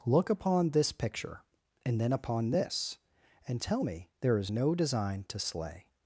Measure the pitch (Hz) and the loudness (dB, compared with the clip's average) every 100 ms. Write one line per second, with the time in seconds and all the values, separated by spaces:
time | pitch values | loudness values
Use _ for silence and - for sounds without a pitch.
0 | 123 143 185 208 190 180 170 151 147 - | 6 4 4 0 2 2 4 4 2 -2
1 | 107 - - 101 _ _ _ _ 120 113 | -4 -4 -10 -12 _ _ _ _ -2 0
2 | 117 131 - 117 117 165 - - - - | 2 0 -2 -2 2 0 0 -4 -6 -10
3 | _ _ _ _ - 123 - 240 131 85 | _ _ _ _ -6 -6 -2 -2 -2 -4
4 | - _ 131 110 98 110 139 170 156 123 | -10 _ 2 2 2 0 0 2 0 0
5 | 101 98 98 104 - 82 80 90 _ _ | -2 -4 -6 -8 -6 -6 -8 -10 _ _